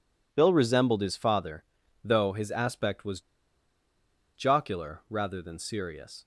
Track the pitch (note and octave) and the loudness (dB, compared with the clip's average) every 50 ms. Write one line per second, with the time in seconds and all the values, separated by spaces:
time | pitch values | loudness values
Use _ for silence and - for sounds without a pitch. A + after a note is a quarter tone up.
0 | _ _ _ _ _ _ _ - D3+ F#3 F3+ D#3+ B2 A2+ B2 B2+ C3 B2 A2+ G2+ | _ _ _ _ _ _ _ 4 6 6 6 4 4 4 4 2 4 4 2 0
1 | G2+ F#2+ - - - A2+ G#2+ G2 F2 E2 D#2 D#2+ _ _ _ _ _ _ _ _ | 0 -4 -4 -2 0 2 2 2 -2 -6 -14 -14 _ _ _ _ _ _ _ _
2 | - G#2 A#2 A2 G#2 G2 F#2+ A2 G#2+ G2+ - A2+ A#2+ A2+ - _ - G#2 G2 - | 0 2 4 4 4 2 0 -4 -6 -4 -2 -2 -2 -4 -2 _ -4 -4 -4 -4
3 | - G#2 F#2+ F2+ _ _ _ _ _ _ _ _ _ _ _ _ _ _ _ _ | -8 -8 -8 -8 _ _ _ _ _ _ _ _ _ _ _ _ _ _ _ _
4 | _ _ _ _ _ _ _ _ - C3 C#3 D3+ C#3+ - G2 F2 D#2+ D2 D#2 - | _ _ _ _ _ _ _ _ 2 2 2 2 2 -4 -8 -8 -8 -10 -12 -16
5 | _ _ A2 G#2 G#2 G2 F#2 F#2 E2+ F#2 E2+ E2 - - A2+ G#2 F#2 F2 D#2 C#2 | _ _ -4 -4 -4 -4 -6 -10 -10 -12 -14 -12 -10 -8 -6 -6 -6 -8 -10 -14
6 | B1+ - - - _ | -16 -18 -20 -20 _